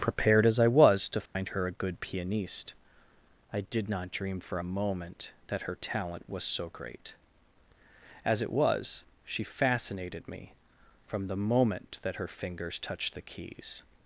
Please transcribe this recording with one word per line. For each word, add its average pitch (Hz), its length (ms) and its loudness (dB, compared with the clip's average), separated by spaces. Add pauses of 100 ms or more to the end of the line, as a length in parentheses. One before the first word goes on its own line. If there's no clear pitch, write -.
Prepared 110 460 6
as 113 120 6
I 117 80 8
was 120 420 8
to 104 120 -2
find 98 300 -4
her 92 180 -2
a 92 60 -4
good 92 260 -4
pianiste, 95 760 -4 (800)
I 104 160 0
did 107 200 0
not 92 220 -2
dream 95 280 -2
for 90 200 -4
a 87 60 -2
moment 92 680 -2 (180)
that 101 140 -4
her 90 180 -4
talent 87 480 -4
was 95 160 -4
so - 260 -4
great. - 440 -12 (1080)
As 110 200 2
it - 100 -4
was, - 500 0 (220)
she - 180 -6
fascinated 98 840 -2
me 92 240 -12 (540)
from 98 200 -4
the 95 80 -4
moment 107 680 2
that 92 140 -4
her 90 100 -4
fingers 87 520 -6
touched - 360 -4
the 76 80 -10
keys. - 580 -8 (240)